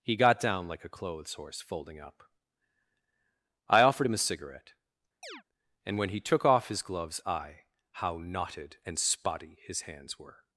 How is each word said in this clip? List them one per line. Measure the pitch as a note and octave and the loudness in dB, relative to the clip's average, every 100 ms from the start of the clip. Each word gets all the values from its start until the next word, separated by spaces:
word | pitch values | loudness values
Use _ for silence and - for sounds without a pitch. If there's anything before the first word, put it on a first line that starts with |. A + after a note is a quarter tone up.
He | - | -2
got | A2 B2 A#2+ | 6 6 6
down | A#2+ F#2+ F2 | 2 0 -2
like | E2 | -8
a | - | -10
clothes | - F#2 D#2+ D#2 | -8 -8 -6 -10
horse | - C#2+ - | -12 -12 -12
folding | - F2 D2+ D#2 | -8 -8 -8 -14
up. | D2 _ - _ _ _ _ _ _ _ _ _ _ _ _ _ - | -16 _ -20 _ _ _ _ _ _ _ _ _ _ _ _ _ 4
I | G#2+ | 8
offered | C3 C3+ | 8 6
him | C3 | 0
a | G#2+ | 2
cigarette, | - F2 C#2+ C2+ - _ _ _ _ _ D#5 D#4+ _ _ _ _ - | 0 -4 -8 -16 -20 _ _ _ _ _ -18 -18 _ _ _ _ -6
and | G#2 | -2
when | G2+ | -2
he | G#2 | -2
took | - A#2+ | 0 4
off | D3 B2+ - | 6 6 4
his | G#2 | -6
gloves | - F2+ E2 - | -4 -6 -4 -6
I | - E2 D2 D#2 _ _ _ - | -4 -4 -4 -18 _ _ _ -6
how | F#2 E2 | -4 -4
knotted | F2 F#2 F2 - D2 - - | -6 -4 -4 -6 -14 -12 -8
and | D#2+ | -2
spotty | - - F#2+ E2 D#2+ D#2+ - | -2 0 -2 -4 -10 -18 -10
his | F2 | -10
hands | - D2+ C#2 - | -10 -14 -14 -16
were. | C#2 - _ | -16 -20 _